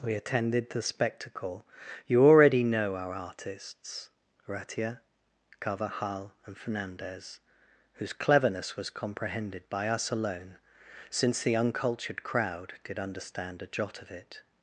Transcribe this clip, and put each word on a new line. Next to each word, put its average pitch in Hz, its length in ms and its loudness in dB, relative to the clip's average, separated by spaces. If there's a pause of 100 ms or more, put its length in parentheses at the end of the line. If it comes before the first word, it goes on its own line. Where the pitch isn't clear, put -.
"We 113 120 -2
attended 117 560 0
the 120 100 -2
spectacle. - 840 -4 (420)
You 123 180 8
already 147 380 10
know 110 320 2
our 92 180 -6
artists, - 960 -12 (380)
Ratia, 110 540 -6 (580)
Carvajal, 101 760 -4 (120)
and 104 120 -12
Fernandez, 95 800 -8 (540)
whose - 200 -8
cleverness 123 600 2
was 98 140 -8
comprehended 101 800 -6
by 101 200 -2
us 113 200 -2
alone, 92 460 -4 (540)
since - 340 0
the 120 120 4
uncultured 117 680 0
crowd 92 600 -4
did 98 140 -8
understand 92 640 -8
a 95 60 -10
jot - 340 -6
of - 80 -18
it. - 320 -16 (220)